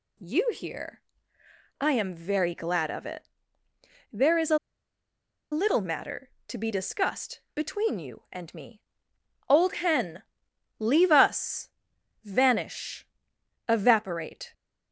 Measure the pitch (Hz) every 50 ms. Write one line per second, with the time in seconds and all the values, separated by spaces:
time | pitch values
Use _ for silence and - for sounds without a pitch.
0 | _ _ _ _ 202 170 214 311 539 508 349 - - 151 - - - - - _
1 | _ _ _ _ _ _ _ _ _ - - _ _ _ _ _ 269 302 277 240
2 | 196 190 180 165 165 175 196 196 180 175 170 - 165 170 180 170 160 151 - -
3 | - 101 58 - _ _ _ _ _ _ _ _ _ _ _ _ _ _ _ -
4 | _ _ - 196 254 311 339 330 320 - 311 302 _ _ _ _ _ _ _ _
5 | _ _ _ _ _ _ _ _ _ _ 302 302 381 427 370 233 190 170 160 135
6 | - - - - - _ _ _ _ - - 202 208 220 208 190 185 - - -
7 | - - 208 - - - - - _ _ _ 285 302 - - 415 427 415 254 185
8 | 156 127 120 - _ _ - 180 175 165 - 165 139 110 - _ _ _ _ _
9 | _ _ _ _ _ _ _ _ _ _ 269 320 359 370 - - 330 359 320 277
10 | 202 170 160 180 - _ _ _ _ _ _ _ _ _ _ _ 220 220 277 320
11 | 359 370 320 285 233 - - - - - - - - _ _ _ _ _ _ _
12 | _ _ _ _ _ 208 190 226 269 262 240 202 147 160 - - - - - -
13 | - _ _ _ _ _ _ _ _ _ _ _ _ - 226 214 190 240 233 208
14 | - 202 170 165 160 - - _ - - _ _ _ _ _ _ _ _